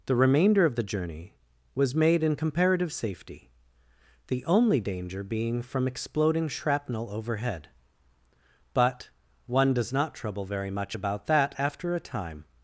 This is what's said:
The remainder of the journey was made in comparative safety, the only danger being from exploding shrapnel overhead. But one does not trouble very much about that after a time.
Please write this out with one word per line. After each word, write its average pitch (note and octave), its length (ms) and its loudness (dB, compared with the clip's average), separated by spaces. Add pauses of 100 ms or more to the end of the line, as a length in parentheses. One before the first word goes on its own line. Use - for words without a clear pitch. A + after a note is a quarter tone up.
The C3 80 2
remainder E3 500 6
of C3 100 2
the A#2 80 0
journey F2 500 -6 (420)
was C3+ 200 0
made D#3+ 280 4
in D#3 120 2
comparative E3+ 600 0
safety, - 580 -8 (760)
the B2+ 160 -2
only G3 340 4
danger F#2 440 -4
being A2+ 380 -2
from B2+ 260 -2
exploding D#3 640 -2
shrapnel B2 640 -4
overhead. G#2+ 580 -4 (1040)
But B2+ 360 2 (380)
one C3+ 260 2
does A#2+ 180 0
not C#3+ 240 -2
trouble G2+ 300 -6
very G2 260 -4
much G2 240 -4
about G2+ 360 -4
that D3 280 2
after D#3 380 -4
a E3 60 -4
time. E2 440 -8 (200)